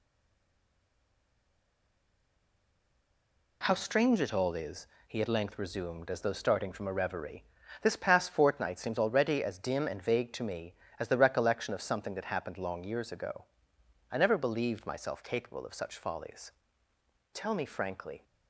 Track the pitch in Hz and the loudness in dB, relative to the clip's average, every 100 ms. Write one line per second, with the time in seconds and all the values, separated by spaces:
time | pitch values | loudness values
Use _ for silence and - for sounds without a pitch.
0 | _ _ _ _ _ _ _ _ _ _ | _ _ _ _ _ _ _ _ _ _
1 | _ _ _ _ _ _ _ _ _ _ | _ _ _ _ _ _ _ _ _ _
2 | _ _ _ _ _ _ _ _ _ _ | _ _ _ _ _ _ _ _ _ _
3 | _ _ _ _ _ _ - 190 - 208 | _ _ _ _ _ _ 2 2 4 4
4 | 240 220 131 101 90 85 76 - - _ | 6 6 4 4 2 2 -6 -10 -16 _
5 | _ 110 107 113 101 - 95 101 87 82 | _ -2 2 2 0 -4 -4 -4 -4 -6
6 | 85 92 104 95 - 104 95 90 98 95 | -6 -2 -2 0 2 2 0 -4 -4 0
7 | 92 90 73 - - _ - - 220 - | -2 -2 -8 -10 -18 _ -20 -2 -2 0
8 | - 180 - - 143 - 90 95 120 113 | 4 4 4 4 4 4 -4 -2 -4 0
9 | 110 123 151 143 - 92 127 135 151 95 | 2 4 4 2 -2 -4 -2 0 0 -2
10 | - 117 120 - 117 85 85 - - - | 2 2 2 -4 -4 -4 -10 -18 -20 -8
11 | 117 123 131 131 117 117 - 98 - 110 | 0 6 6 6 4 2 -2 -6 -2 -4
12 | 104 95 - 95 - 90 90 87 92 117 | -2 -6 -4 -4 -4 -6 -6 -4 -4 -6
13 | 113 87 - - - _ _ _ _ _ | -6 -8 -8 -8 -14 _ _ _ _ _
14 | _ 127 190 196 131 110 120 107 - - | _ 0 2 4 2 0 0 -2 -6 -6
15 | - 69 - 123 - 67 60 - - - | -6 -8 -4 -6 -6 -10 -10 -8 -10 -6
16 | - 82 - - - _ _ _ _ _ | -8 -8 -10 -16 -20 _ _ _ _ _
17 | _ _ _ - 214 208 135 - 98 95 | _ _ _ -8 -2 -2 -2 -2 -4 -4
18 | 82 71 _ _ | -10 -12 _ _